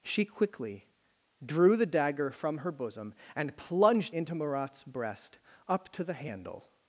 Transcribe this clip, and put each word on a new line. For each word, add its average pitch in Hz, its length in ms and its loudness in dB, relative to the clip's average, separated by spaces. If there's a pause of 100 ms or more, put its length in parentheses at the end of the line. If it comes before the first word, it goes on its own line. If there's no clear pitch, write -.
She - 220 0
quickly 117 600 -4 (560)
drew 170 320 6
the 226 100 4
dagger 147 460 0
from 151 280 -4
her 175 120 -4
bosom 110 420 -8 (220)
and 147 220 -4
plunged 202 580 2
into 165 240 -4
Marat's 139 500 -4
breast 117 540 -10 (280)
up - 260 -4
to 180 120 -8
the 175 80 -6
handle. 98 560 -12 (200)